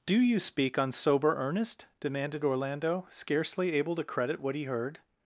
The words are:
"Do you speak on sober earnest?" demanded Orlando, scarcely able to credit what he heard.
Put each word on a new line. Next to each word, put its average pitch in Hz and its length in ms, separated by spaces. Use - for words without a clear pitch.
"Do 202 120
you 240 200
speak 135 400
on 135 120
sober 143 440
earnest?" 156 500
demanded 139 440
Orlando, 143 640
scarcely 160 640
able 151 220
to 165 80
credit 147 360
what 139 160
he 151 80
heard. 131 360